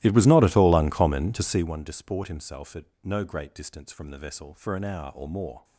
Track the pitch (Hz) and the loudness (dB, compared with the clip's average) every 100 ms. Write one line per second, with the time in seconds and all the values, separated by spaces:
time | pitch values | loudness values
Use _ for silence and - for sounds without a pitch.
0 | 110 110 113 160 101 104 92 85 76 - | 6 6 8 6 6 6 6 6 2 2
1 | 85 69 82 113 - 98 82 78 76 - | 0 2 -4 -4 -2 -2 -4 -8 -10 -14
2 | - 95 95 78 - 67 71 82 73 _ | -10 -10 -8 -12 -12 -16 -16 -18 _ _
3 | 92 101 95 82 73 - 73 76 71 - | -8 -6 -6 -10 -12 -14 -16 -16 -20 -16
4 | 73 69 73 - 73 76 - 95 101 92 | -14 -12 -14 -14 -16 -12 -8 -6 -6 -8
5 | 69 69 73 95 85 60 _ | -10 -12 -10 -8 -10 -12 _